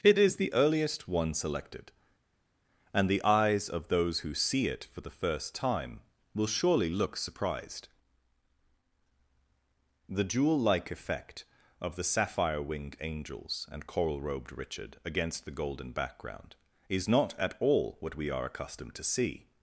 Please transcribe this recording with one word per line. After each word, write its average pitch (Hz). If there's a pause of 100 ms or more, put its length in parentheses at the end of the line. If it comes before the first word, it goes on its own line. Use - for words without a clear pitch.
It -
is 104
the -
earliest 151
one 82
selected, - (1000)
and 98
the 98
eyes 107
of 80
those 85
who 76
see 131
it 64
for -
the 73
first -
time 71 (340)
will 107
surely 131
look 95
surprised. - (2250)
The 95
jewel 139
like 104
effect - (340)
of 85
the 90
sapphire 85
winged 71
angels 76
and 76
coral 78
robed 69
Richard 65
against 82
the 80
golden 69
background 60 (340)
is 95
not 117
at 92
all 117
what 78
we 73
are 65
accustomed -
to -
see. - (140)